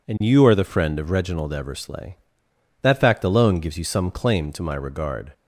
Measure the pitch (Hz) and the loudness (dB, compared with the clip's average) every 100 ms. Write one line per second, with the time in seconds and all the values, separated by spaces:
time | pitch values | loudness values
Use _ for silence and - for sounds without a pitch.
0 | - 107 107 139 131 98 92 101 80 76 | -8 -2 4 6 6 6 2 0 0 -2
1 | 76 92 90 85 76 73 67 67 - - | -2 -2 -2 -6 -6 -6 -8 -12 -12 -14
2 | - - _ _ _ _ _ _ 131 135 | -14 -18 _ _ _ _ _ _ 0 4
3 | 127 107 95 107 113 90 80 80 80 101 | 2 2 2 4 4 2 -4 -8 -4 -2
4 | 90 - 123 98 76 - 82 69 69 71 | -4 -2 -2 0 -2 -6 -6 -6 -8 -6
5 | 76 60 65 _ | -6 -8 -12 _